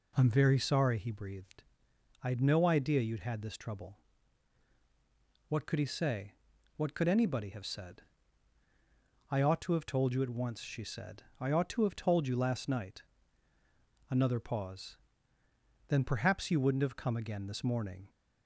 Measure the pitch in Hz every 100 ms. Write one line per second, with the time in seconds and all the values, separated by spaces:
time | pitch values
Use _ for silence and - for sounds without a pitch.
0 | _ - 127 123 139 135 - 139 135 113
1 | 113 101 98 98 92 - _ _ _ _
2 | _ _ 127 127 139 156 175 156 135 143
3 | 113 113 107 113 107 - - 101 90 104
4 | _ _ _ _ _ _ _ _ _ _
5 | _ _ _ _ _ 151 - 147 143 -
6 | 160 107 101 _ _ _ _ - 151 -
7 | 165 208 220 131 104 101 - - 90 85
8 | _ _ _ _ _ _ _ _ _ _
9 | _ _ _ 139 143 165 - 170 - 131
10 | 131 127 131 120 123 113 - - 107 -
11 | 98 101 - _ 127 151 180 - 208 -
12 | - 175 135 123 127 127 - 127 95 -
13 | - _ _ _ _ _ _ _ _ _
14 | _ 131 131 120 - 113 95 95 - -
15 | _ _ _ _ _ _ _ _ _ 143
16 | 127 120 156 190 - 156 131 135 139 -
17 | 127 117 110 104 98 101 127 120 101 92
18 | 98 _ _ _